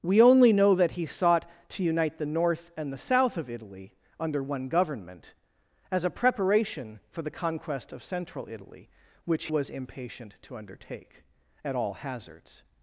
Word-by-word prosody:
We 195 +6 +6
only 250 0 +9
know 200 -1 +6
that 180 -2 +3
he 175 -2 -4
sought 170 0 +2 0.2
to 190 - -5
unite 160 -1 0
the 155 - -4
north 170 +2 -1
and 150 -3 -6
the 135 - -8
south 255 - +2
of 160 -6 -5
Italy 100 -5 -12 0.3
under 155 -3 -2
one 135 -1 -5
government, 125 - -3 0.6
as 185 -2 0
a 180 - +1
preparation 205 - 0
for 165 - -7
the 155 -1 -6
conquest 160 -5 -5
of - - -13
central 180 -2 -7
Italy, 105 -4 -15 0.4
which 165 -2 -1
was 155 -3 -1
impatient 125 -5 -11
to 125 - -13
undertake 105 -4 -14 0.4
at - - -4
all - - -2
hazards. - - -11
160 Hz, 165 wpm, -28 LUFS, 130-180 Hz, 0.6 s, only